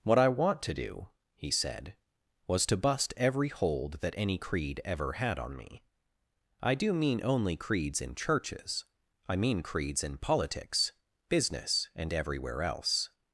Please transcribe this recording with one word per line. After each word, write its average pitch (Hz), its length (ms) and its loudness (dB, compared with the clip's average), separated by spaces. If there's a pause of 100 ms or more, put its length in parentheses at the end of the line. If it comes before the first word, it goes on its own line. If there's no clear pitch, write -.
"What 113 140 6
I 131 100 8
want 151 360 2
to - 100 -2
do," 95 360 -6 (260)
he - 160 -6
said, - 440 -4 (520)
"was 90 180 4
to 104 120 2
bust 139 400 0
every 135 320 2
hold 73 520 0
that 85 160 -2
any 98 200 2
creed 73 480 -2
ever 73 280 -2
had 117 240 -2
on 64 180 -8
me. - 280 -16 (760)
I 127 140 2
do 202 180 2
mean 143 300 2
only 110 320 4
creeds 76 460 0
in 64 140 -6
churches, - 720 -4 (420)
I 95 80 0
mean 101 260 2
creeds 71 420 -2
in 71 140 -6
politics, - 760 -2 (340)
business - 640 0
and 82 200 -4
everywhere 69 500 -2
else. - 460 -2 (240)